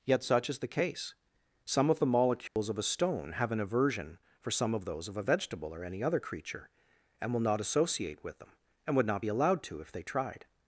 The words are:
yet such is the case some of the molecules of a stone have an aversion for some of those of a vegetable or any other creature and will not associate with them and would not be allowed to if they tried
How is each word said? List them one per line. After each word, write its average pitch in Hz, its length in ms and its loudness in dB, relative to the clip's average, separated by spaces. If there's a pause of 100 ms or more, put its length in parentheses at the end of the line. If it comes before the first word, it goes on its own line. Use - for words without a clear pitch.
yet 131 180 4
such 120 260 4
is 139 100 -6
the 123 80 -4
case - 480 -2 (500)
some 143 240 4
of 156 100 4
the 156 60 6
molecules 120 640 2
of 104 80 -2
a 107 60 -2
stone 101 500 -2
have 117 180 0
an 110 80 0
aversion 104 580 0 (220)
for - 120 -6
some 113 220 0
of 101 120 -4
those 85 220 -6
of 101 100 -8
a 104 60 -4
vegetable 98 540 -2
or 85 80 -8
any 92 200 -6
other 160 160 0
creature - 500 -10 (520)
and 120 120 -2
will 120 80 0
not 107 200 2
associate 107 640 -2
with - 180 -10
them - 120 -20 (360)
and 147 100 0
would 127 100 4
not 101 180 -2
be 110 60 -2
allowed 147 360 2
to 76 160 -10
if 78 120 -14
they 87 100 -8
tried 131 440 -6 (220)